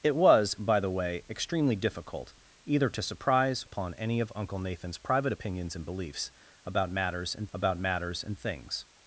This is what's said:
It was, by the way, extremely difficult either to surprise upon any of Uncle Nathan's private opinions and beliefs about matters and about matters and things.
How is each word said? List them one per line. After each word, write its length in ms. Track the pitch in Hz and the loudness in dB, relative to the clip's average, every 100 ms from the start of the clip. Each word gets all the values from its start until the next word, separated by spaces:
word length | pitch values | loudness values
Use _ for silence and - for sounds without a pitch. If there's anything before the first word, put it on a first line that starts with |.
It 120 | 156 | 2
was, 400 | 143 180 123 104 | 6 8 8 6
by 240 | - 107 104 | -2 2 2
the 100 | 95 | 2
way, 340 | 92 90 87 - | 0 0 -4 -6
extremely 460 | 110 - 165 143 | -8 -2 2 2
difficult 580 | 104 101 90 - 73 64 - - - | 2 0 -2 -8 -10 -10 -16 -20 -16
either 240 | - 143 135 | -2 2 2
to 120 | - | 0
surprise 640 | - 104 - 131 131 127 | -6 -2 2 4 4 -2
upon 320 | - - 90 | -6 -6 -6
any 240 | - 110 117 | -4 -2 0
of 140 | 113 | -2
Uncle 240 | 101 101 98 | -4 -4 -4
Nathan's 400 | 95 90 90 85 | -4 -4 -8 -8
private 340 | - 135 135 | 0 0 0
opinions 460 | 101 104 92 87 85 | -2 -4 -4 -6 -6
and 80 | |
beliefs 460 | 78 92 85 - - - - - | -8 -6 -6 -8 -12 -12 -20 -14
about 260 | - 95 92 | -2 0 0
matters 440 | 95 92 87 90 | 0 0 -2 -6
and 140 | - 107 | -6 -6
about 260 | - 98 87 | 0 0 0
matters 440 | 95 90 87 87 | 0 0 -2 -6
and 140 | - 101 | -8 -6
things. 500 | 113 76 57 - - - | -6 -6 -8 -10 -10 -20